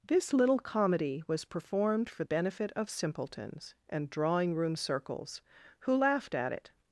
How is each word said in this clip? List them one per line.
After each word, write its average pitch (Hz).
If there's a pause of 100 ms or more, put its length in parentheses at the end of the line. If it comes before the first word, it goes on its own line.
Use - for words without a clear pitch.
This 349
little 254
comedy 160
was 160
performed 214
for -
benefit 180
of 214
simpletons - (140)
and 147
drawing 170
room 160
circles, - (400)
who 262
laughed 269
at 127
it. - (200)